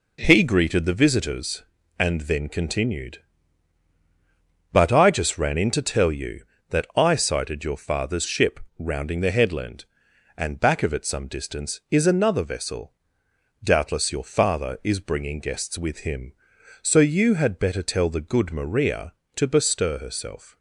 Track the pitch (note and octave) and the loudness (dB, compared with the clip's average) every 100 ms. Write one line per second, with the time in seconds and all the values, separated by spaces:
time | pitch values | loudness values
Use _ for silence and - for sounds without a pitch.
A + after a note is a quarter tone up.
0 | _ - - G3 D3+ F#2 E2 F#2 E2 F2+ | _ -2 6 6 8 4 4 2 0 4
1 | D3 B2 D#2+ C2 - - _ _ _ - | 4 4 -2 -6 -8 -12 _ _ _ -2
2 | F2 E2+ D2+ D2+ D2 - E2 - A#2+ D#2 | 0 0 -2 -2 -2 -4 -4 -2 -2 -4
3 | B1+ - _ _ _ _ _ _ _ _ | -10 -16 _ _ _ _ _ _ _ _
4 | _ _ _ _ _ _ _ F2+ E2+ B2 | _ _ _ _ _ _ _ 4 6 6
5 | G3 - E2+ - D2 D2+ G#2+ D3 C3 A#2 | 6 4 -4 -2 -2 0 0 -2 -2 2
6 | E2+ C#2+ B1+ G1+ _ _ _ E2 - - | 2 0 -8 -10 _ _ _ -4 0 2
7 | E3 D#3+ - C#2+ C2+ D2 D2+ C2+ - C#2+ | 4 2 0 -2 -2 -6 -6 -8 -4 -4
8 | C2+ E2+ - - - - - - E2 C#2+ | -2 -4 -4 0 0 0 -18 -10 -6 -4
9 | D2 E2+ F#2 G#2 A2+ D2+ A#1+ - - _ | -4 -2 0 2 0 -2 -10 -14 -20 _
10 | _ _ _ - D#2+ D2 B2 - E2+ D2 | _ _ _ -8 -6 0 0 2 -2 -4
11 | - C#2 C2+ C2+ - D2 D2 - _ D3+ | -6 -8 -8 -10 -8 -10 -10 -12 _ 2
12 | D#3+ F#3 G#3+ D#3 D2+ C2 - A#1+ - _ | 2 2 0 0 -4 -8 -8 -10 -12 _
13 | _ _ _ _ _ _ - E2 D2+ D2+ | _ _ _ _ _ _ 2 2 2 -4
14 | - C#2 - - G#2 D#2 C2 C2 G#2+ G2 | -4 -6 -4 0 2 0 -4 -6 -4 -4
15 | - D2+ C#2+ D2+ C#2+ C2 - - E2+ D2 | -2 -4 -4 -6 -8 -8 -8 -6 -6 -6
16 | - C2+ B1 _ _ _ - - - D#3+ | -6 -8 -10 _ _ _ -20 -10 2 4
17 | D3+ E3 A#3 F3+ C3+ F#2+ F#2+ F2+ E2+ - | 6 4 2 2 0 0 -2 -2 -4 0
18 | F2 D#2+ D2+ B2 F2+ E2 C#2+ A2+ B2+ A1+ | 0 0 0 0 0 -4 -4 -2 -2 -4
19 | E2 _ _ - C#3 D3 - - F2 C#2 | -10 _ _ -4 2 2 2 0 -2 -2
20 | C2+ - A1+ G1+ - _ | -8 -10 -12 -14 -20 _